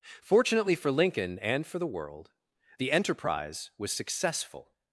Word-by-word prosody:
Fortunately 230 - +3
for 150 -3 -1
Lincoln 135 - +1
and 135 +9 0
for 180 - -7
the 175 - -2
world, 75 - -10 0.5
the 130 +1 -2
enterprise 170 +6 -1
was - - -5
successful. - - -3
165 Hz, 135 wpm, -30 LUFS, 130-195 Hz, 0.5 s, Fortunately